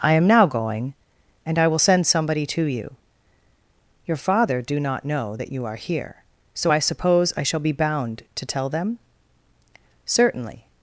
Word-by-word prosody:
I 155 - +4
am 160 +2 +4
now 220 +1 +8
going, 115 0 -4 0.5
and 160 +1 -1
I 165 - +5
will 160 0 +1
send 180 +1 +5
somebody 155 -2 +2
to 165 - -2
you. 130 -3 -5 1.1
Your 165 - -2
father 190 - +1
do 145 +4 -3
not 135 -2 -4
know 135 -8 -4
that 115 - -9
you 130 -2 -6
are 110 0 -7
here, 160 +3 -6 0.4
so 165 -3 +1
I 150 0 +4
suppose 175 +4 +2
I - - -2
shall 160 +3 0
be 155 +1 -1
bound 145 -6 -3
to 135 - -6
tell 135 0 -3
them?" 190 - -4 1.1
"Certainly." 180 - 0
150 Hz, 170 wpm, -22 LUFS, 130-165 Hz, 1.1 s, now